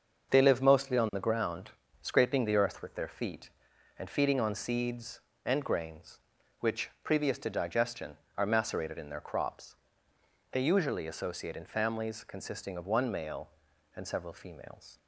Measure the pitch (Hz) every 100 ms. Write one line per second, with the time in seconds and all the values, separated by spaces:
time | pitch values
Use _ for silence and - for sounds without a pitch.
0 | _ _ _ 135 135 120 135 139 - 123
1 | 110 98 113 113 95 85 104 - _ _
2 | - - 123 135 110 104 98 - 90 -
3 | 82 - 107 82 - _ _ _ _ -
4 | 95 - 143 135 110 101 - 120 120 120
5 | 117 - _ _ - 143 135 92 82 80
6 | - - _ _ _ _ 117 107 - _
7 | - 151 143 120 113 95 87 117 120 -
8 | 73 73 _ - 101 113 110 90 80 80
9 | 73 73 - 98 65 - - _ _ _
10 | _ _ _ _ _ 131 135 196 151 98
11 | 80 - 92 87 85 80 87 110 110 113
12 | 113 107 - 95 - 101 - 90 87 113
13 | 127 92 78 71 76 _ _ _ _ -
14 | 95 98 87 - 92 76 - - - -